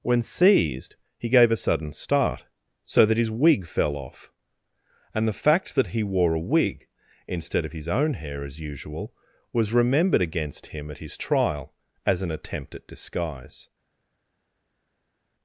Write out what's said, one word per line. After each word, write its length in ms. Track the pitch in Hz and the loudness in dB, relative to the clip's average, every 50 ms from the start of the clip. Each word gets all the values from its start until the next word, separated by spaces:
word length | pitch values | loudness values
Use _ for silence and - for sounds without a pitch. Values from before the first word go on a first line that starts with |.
| _ | _
When 200 | 120 123 120 117 | 2 2 2 2
seized 720 | - - - 175 196 208 147 87 76 64 67 - - - _ _ _ _ _ | 0 0 4 6 6 6 6 2 0 -2 -6 -10 -12 -16 _ _ _ _ _
he 100 | - 113 | -2 4
gave 220 | 123 123 120 110 | 6 6 6 6
a 60 | 113 | 4
sudden 360 | - - 104 85 73 78 76 - | 0 2 0 0 0 -2 -6 -8
start, 520 | - - - 143 143 127 82 62 64 - _ _ _ _ _ _ _ _ | -8 -2 0 2 2 2 0 -2 -4 -12 _ _ _ _ _ _ _ _
so 220 | - - - 113 | 0 4 4 6
that 140 | 107 110 113 | 6 4 0
his 100 | 117 110 | 0 -2
wig 380 | 110 113 143 170 151 104 87 | 0 4 4 4 4 2 -2
fell 280 | - - 95 85 76 73 | -4 -2 0 0 0 0
off, 360 | 71 67 64 - - - _ _ _ _ _ _ _ _ _ _ _ _ _ _ _ _ _ _ | -4 -8 -10 -14 -18 -20 _ _ _ _ _ _ _ _ _ _ _ _ _ _ _ _ _ _
and 140 | 110 113 | 0 0
the 140 | 110 101 - | 0 -2 2
fact 340 | - 151 156 185 _ - - | 2 2 2 2 _ -2 0
that 120 | 139 117 | 0 0
he 160 | 90 85 117 107 | 0 -2 -4 -2
wore 300 | 98 95 92 90 82 80 | 0 2 2 2 4 2
a 60 | 80 | 0
wig, 480 | 82 98 143 165 123 95 - - - _ _ _ _ _ _ _ _ | 0 0 0 2 2 0 -4 -8 -20 _ _ _ _ _ _ _ _
instead 380 | - 92 85 - - - 90 78 | -6 -6 -6 -6 -2 -2 -2 -2
of 60 | 78 | -2
his 160 | 80 80 73 | -6 -6 -4
own 280 | 80 87 120 147 160 127 | -2 0 0 0 0 -2
hair 280 | 78 76 73 71 71 71 | -4 -6 -6 -6 -6 -6
as 160 | 69 67 82 | -6 -8 -8
usual, 540 | 78 73 73 - - 78 76 80 101 110 _ _ _ _ _ _ _ _ - | -8 -8 -8 -8 -8 -8 -6 -6 -8 -8 _ _ _ _ _ _ _ _ -2
was 200 | 120 113 104 113 | -2 -2 2 2
remembered 480 | 120 120 123 131 147 180 196 156 110 | 2 2 4 2 2 2 2 2 2
against 460 | 92 80 80 82 78 73 - - - | 0 0 0 -2 -4 -2 -6 -10 -14
him 220 | - - 76 73 73 | -10 -10 -8 -8 -8
at 80 | 76 | -8
his 200 | - 82 76 - | -10 -10 -12 -10
trial, 560 | - - - 147 135 127 95 78 71 65 - _ _ _ _ _ _ _ | -10 -4 -2 0 2 2 0 -2 -4 -8 -12 _ _ _ _ _ _ _
as 200 | 104 95 87 92 | -2 0 0 0
an 80 | 85 | -4
attempt 420 | 80 78 - - - 76 67 - - | -4 -6 -6 -6 -6 -6 -6 -8 -12
at 140 | - _ | -14 _
disguise. 840 | - - - - - - 92 85 80 71 65 64 67 - - - _ _ _ _ _ _ _ _ _ _ _ _ _ _ _ _ _ _ _ _ _ _ _ _ _ _ _ _ _ _ _ _ _ _ _ | -14 -14 -12 -12 -6 -4 -2 -2 -2 -4 -8 -12 -12 -14 -14 -14 _ _ _ _ _ _ _ _ _ _ _ _ _ _ _ _ _ _ _ _ _ _ _ _ _ _ _ _ _ _ _ _ _ _ _